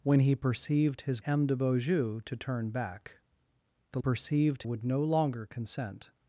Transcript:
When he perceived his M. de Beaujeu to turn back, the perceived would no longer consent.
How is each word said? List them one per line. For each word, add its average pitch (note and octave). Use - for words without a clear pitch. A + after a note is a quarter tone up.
When C#3+
he C3+
perceived D3
his B2+
M. D3
de C3+
Beaujeu B2+
to A#2+
turn A#2
back, G#2+
the C3
perceived C#3
would A#2
no C3
longer D3+
consent. A2